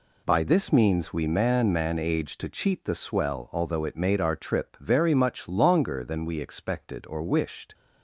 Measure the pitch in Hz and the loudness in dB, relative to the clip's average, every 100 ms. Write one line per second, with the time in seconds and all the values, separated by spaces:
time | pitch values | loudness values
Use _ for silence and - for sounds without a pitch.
0 | _ _ - 82 80 185 - 139 107 90 | _ _ 0 0 4 0 4 4 6 4
1 | 80 85 78 87 120 123 113 85 80 82 | 0 -2 0 2 2 2 2 2 0 0
2 | 80 82 78 - 80 - 196 185 - 87 | 0 -2 -2 -8 -8 -2 -2 -2 -4 -4
3 | - 101 73 67 58 85 80 80 78 - | -2 -2 -2 -4 -6 -4 -2 -2 -4 -2
4 | 92 101 82 80 - 98 - - 71 127 | 0 2 0 -2 -2 -2 -2 -12 0 0
5 | 165 139 127 - - 92 151 180 101 67 | 2 2 0 -2 -6 2 4 4 0 -4
6 | 64 80 82 80 71 - - 87 - 60 | -4 -4 -2 -4 -6 -8 -6 -6 -6 -12
7 | - 78 85 151 - - - - _ _ | -8 -6 -2 -2 -2 -10 -20 -20 _ _